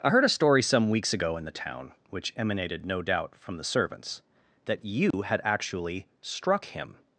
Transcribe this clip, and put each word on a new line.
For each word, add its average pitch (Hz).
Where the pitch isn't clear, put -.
I 135
heard 233
a 262
story 139
some 110
weeks 110
ago 85
in 80
the 78
town, 65
which -
emanated 90
no 92
doubt 87
from 92
the 80
servants, -
that 110
you 107
had 107
actually 92
struck -
him." -